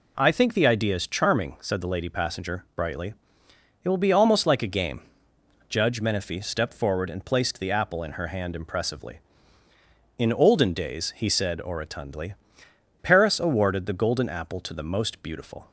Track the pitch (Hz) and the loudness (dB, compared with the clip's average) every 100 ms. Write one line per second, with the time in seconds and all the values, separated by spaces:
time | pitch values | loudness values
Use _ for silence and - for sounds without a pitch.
0 | _ - 139 - 247 208 139 113 107 90 | _ 2 2 4 2 4 4 4 2 0
1 | - - 185 147 73 - - 101 90 90 | -2 0 2 2 0 -8 -4 -2 0 -2
2 | 85 - 82 - 90 90 _ - 85 71 | -4 -4 -4 -4 -6 -8 _ -6 -4 -4
3 | 95 107 _ _ _ _ _ _ 180 190 | -8 -12 _ _ _ _ _ _ -4 0
4 | 196 190 226 214 165 135 104 95 85 64 | 2 4 6 4 4 2 0 -2 -2 -6
5 | - _ _ _ _ _ _ 107 113 117 | -14 _ _ _ _ _ _ 0 0 0
6 | 110 104 - 90 - - 117 - 110 92 | -2 -2 -4 -8 -6 -4 -4 -2 0 0
7 | 92 87 - 127 123 - 95 104 104 85 | -2 -6 -2 -2 -2 -4 -2 -2 -2 -6
8 | 80 - 85 92 87 82 78 90 85 73 | -8 -6 -6 -6 -6 -8 -4 -4 -4 -8
9 | 58 - _ _ _ _ _ _ _ _ | -14 -16 _ _ _ _ _ _ _ _
10 | _ - 117 113 165 220 107 85 76 71 | _ -2 0 6 6 6 2 2 -6 -6
11 | - - 104 - 92 82 87 82 78 - | -8 -4 -2 0 -2 -4 -6 -8 -8 -10
12 | 71 73 87 98 _ _ - _ _ _ | -10 -8 -8 -10 _ _ -20 _ _ _
13 | - 185 214 - 165 117 101 95 95 92 | 4 6 6 2 0 4 4 2 -4 0
14 | 113 120 120 85 82 92 - 80 78 98 | 0 2 -2 -4 -6 -10 -8 -8 -4 -2
15 | 110 - 82 78 - - - | -4 -8 -10 -10 -12 -16 -16